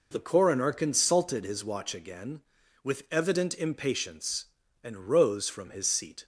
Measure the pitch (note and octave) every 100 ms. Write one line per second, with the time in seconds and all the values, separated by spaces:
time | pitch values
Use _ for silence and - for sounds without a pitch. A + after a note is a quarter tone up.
0 | _ C#3+ - F3 F#3+ C3 C3+ C3+ D#3 B2+
1 | - F3 F3 A#2+ F#2+ G2+ G#2 G2+ - F#2+
2 | E2+ F2+ A2 D3+ _ _ _ _ C3 C3+
3 | - D#3+ E3+ F3+ F3+ - D#3+ D3+ C#3 A2+
4 | F#2 D#2+ - - - _ _ _ B2 G2+
5 | F#2+ D#3 C3 G2+ - - F2+ G2 F#2 -
6 | E2 -